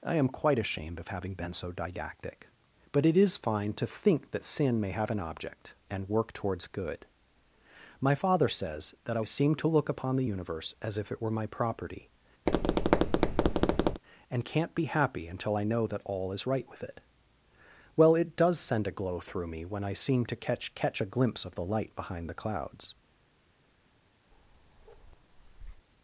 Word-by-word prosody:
I 170 Hz, -, -1 dB
am 140 Hz, -5 st, +3 dB
quite 145 Hz, +1 st, +2 dB
ashamed 85 Hz, -6 st, -3 dB
of 85 Hz, -, -13 dB
having 95 Hz, 0 st, -7 dB
been 85 Hz, 0 st, -7 dB
so 90 Hz, 0 st, -1 dB
didactic. 90 Hz, 0 st, -9 dB, 0.4 s
But 145 Hz, +1 st, +3 dB
it 160 Hz, +1 st, +6 dB
is 200 Hz, +1 st, +8 dB
fine 105 Hz, -, -2 dB
to 105 Hz, +3 st, -3 dB
think 160 Hz, -, +1 dB
that -, -, -2 dB
sin 130 Hz, -7 st, +6 dB
may 100 Hz, -3 st, -2 dB
have 105 Hz, +4 st, -2 dB
an 110 Hz, -, -2 dB
object 80 Hz, -3 st, -10 dB
and 95 Hz, -1 st, -7 dB
work 110 Hz, +1 st, 0 dB
towards 95 Hz, -3 st, -2 dB
good. -, -, -7 dB, 0.9 s
My 135 Hz, +2 st, +4 dB
father 185 Hz, +6 st, +3 dB
says 75 Hz, 0 st, 0 dB
that 115 Hz, -1 st, -3 dB
I 110 Hz, -, 0 dB
seem 145 Hz, +8 st, +4 dB
to 155 Hz, -, 0 dB
look 155 Hz, -2 st, +3 dB
upon 130 Hz, -2 st, -2 dB
the 130 Hz, -1 st, +1 dB
universe 90 Hz, -8 st, -3 dB
as 110 Hz, -1 st, -3 dB
if 100 Hz, -, -6 dB
it -, -, -7 dB
were 110 Hz, -1 st, -2 dB
my 110 Hz, -1 st, -2 dB
property, 115 Hz, +1 st, -5 dB, 2.2 s
and 120 Hz, -1 st, -2 dB
can't 155 Hz, +6 st, -2 dB
be 165 Hz, -, 0 dB
happy 145 Hz, -, 0 dB
until 95 Hz, +4 st, -3 dB
I 105 Hz, -, -1 dB
know 115 Hz, +1 st, +1 dB
that 105 Hz, -2 st, -6 dB
all 95 Hz, -1 st, -4 dB
is 100 Hz, +5 st, -2 dB
right 130 Hz, -1 st, -1 dB
with -, -, -19 dB
it. -, -, -12 dB, 0.9 s
Well, 160 Hz, +1 st, +8 dB
it 165 Hz, -1 st, 0 dB
does 170 Hz, -1 st, +5 dB
send 110 Hz, -5 st, +4 dB
a -, -, -6 dB
glow 90 Hz, -4 st, -5 dB
through 90 Hz, -1 st, -7 dB
me 80 Hz, 0 st, -9 dB
when 100 Hz, +2 st, -6 dB
I 100 Hz, -, -4 dB
seem 125 Hz, +3 st, +4 dB
to -, -, -5 dB
catch -, -, -4 dB
catch -, -, -2 dB
a 110 Hz, -, -1 dB
glimpse 120 Hz, +1 st, 0 dB
of 90 Hz, -, -12 dB
the 90 Hz, -, -5 dB
light 105 Hz, +2 st, -3 dB
behind 85 Hz, -4 st, -8 dB
the -, -, -10 dB
clouds. -, -, -6 dB
110 Hz, 175 wpm, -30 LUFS, 95-135 Hz, 2.2 s, is